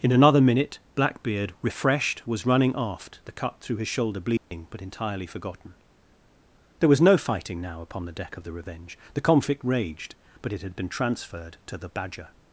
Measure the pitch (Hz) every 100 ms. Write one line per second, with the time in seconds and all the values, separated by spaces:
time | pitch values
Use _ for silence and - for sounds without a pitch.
0 | 127 123 143 143 131 120 147 - _ -
1 | 135 - 123 104 101 - 120 - 135 139
2 | - - - 110 120 127 131 135 113 87
3 | - - - - 127 - - 110 113 -
4 | 113 98 95 117 _ 85 82 104 95 -
5 | 110 98 92 95 95 87 - - _ _
6 | _ _ _ _ _ _ _ _ 160 139
7 | 175 196 - 101 - 87 90 82 82 98
8 | 87 85 87 - 85 85 87 82 87 -
9 | - - - 156 - 139 123 127 90 78
10 | - - _ - - 98 95 90 90 -
11 | 123 117 - 85 82 - - 87 90 101
12 | 95 92 80 _ _